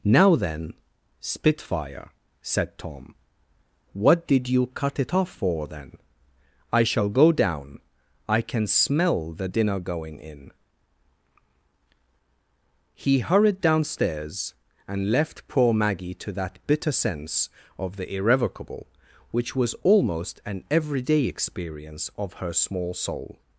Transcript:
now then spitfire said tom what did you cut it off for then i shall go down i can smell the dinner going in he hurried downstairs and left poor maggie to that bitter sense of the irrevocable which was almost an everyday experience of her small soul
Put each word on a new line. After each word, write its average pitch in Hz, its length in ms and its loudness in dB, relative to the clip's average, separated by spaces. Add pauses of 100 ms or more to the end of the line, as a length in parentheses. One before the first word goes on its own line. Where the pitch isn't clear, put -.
now 165 320 6
then 82 380 -4 (460)
spitfire - 920 -2 (300)
said - 360 -4
tom 71 380 -12 (800)
what 135 340 4
did 127 220 2
you 127 180 2
cut - 320 -4
it 127 140 -2
off 185 160 0
for 82 380 -2
then 71 260 -14 (800)
i 117 100 4
shall 107 260 0
go 135 220 6
down 78 500 -2 (460)
i 110 140 2
can 113 240 -2
smell 123 680 0
the 95 140 -4
dinner 101 340 0
going 82 400 -6
in 71 320 -14 (2500)
he 135 260 2
hurried 190 400 4
downstairs 95 960 0 (340)
and 98 240 0
left - 360 -2
poor 123 260 4
maggie 95 400 0
to - 180 -8
that 92 340 -6
bitter 151 260 0
sense - 580 -4 (280)
of 95 200 -6
the 95 160 -6
irrevocable 98 720 0 (440)
which 120 220 -2
was 123 200 0 (100)
almost 117 640 2
an 98 240 -6
everyday 151 560 2
experience 78 920 -6
of 101 160 -6
her 85 200 -4
small 90 400 -2
soul - 460 -6 (180)